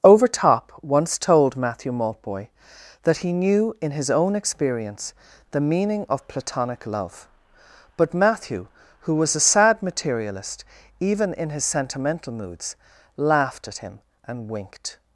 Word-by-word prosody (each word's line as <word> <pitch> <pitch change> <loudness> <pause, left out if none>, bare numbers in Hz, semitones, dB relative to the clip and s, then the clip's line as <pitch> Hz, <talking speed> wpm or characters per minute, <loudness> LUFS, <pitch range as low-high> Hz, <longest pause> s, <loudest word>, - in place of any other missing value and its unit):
Overtop 220 +5 +7
once 150 +2 +1
told 150 -8 +5
Matthew 125 +1 -4
Maltboy, 110 -4 -5 0.6
that 165 -2 +3
he 180 +2 -4
knew, 200 +5 +1
in 155 -2 -3
his 145 -1 -4
own 180 +8 +2
experience, 120 - -3 0.4
the 145 - -1
meaning 195 +8 0
of 135 0 -3
Platonic 125 -3 -6
love. 105 -4 -7 0.7
But 165 -1 +2
Matthew, 195 - +1 0.3
who 160 - -2
was 155 0 +2
a - - -2
sad 215 +7 +7
materialist 110 - -5 0.4
even 205 -1 -1
in 165 -2 -6
his 150 -2 -2
sentimental 145 -1 -3
moods, 95 -7 -9 0.4
laughed 145 -2 +1
at - - -10
him, - - -15 0.3
and 115 -2 -11
winked. 105 -4 -10
145 Hz, 135 wpm, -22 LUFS, 120-180 Hz, 0.7 s, Overtop